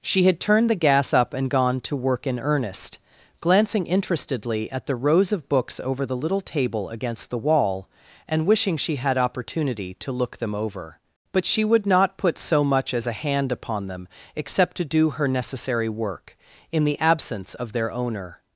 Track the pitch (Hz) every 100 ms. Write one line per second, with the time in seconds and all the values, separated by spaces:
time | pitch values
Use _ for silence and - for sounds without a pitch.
0 | - 190 185 175 - 214 226 196 151 139
1 | 139 127 123 123 135 135 127 127 - 139
2 | 131 127 135 123 131 147 110 - - -
3 | _ _ _ _ 170 190 220 208 - 190
4 | - 175 - 123 120 110 110 131 - 123
5 | 143 165 190 190 - 135 - - 135 131
6 | 131 127 156 196 - 156 123 110 90 113
7 | 120 113 - 120 131 156 104 95 98 _
8 | _ - - 160 160 220 202 160 - 143
9 | 135 131 127 - - 165 143 107 92 92
10 | - 127 123 - 107 104 107 98 82 -
11 | _ _ _ 190 - - 214 226 202 185
12 | 190 - 185 - - 151 143 135 - 120
13 | 117 107 151 139 135 123 - 107 98 92
14 | 87 - - - - - 180 - 156 160
15 | 160 135 139 131 - 127 - 117 113 107
16 | 107 85 - _ _ - _ 160 147 143
17 | 160 165 - 107 92 - 120 117 113 107
18 | 123 107 92 82 _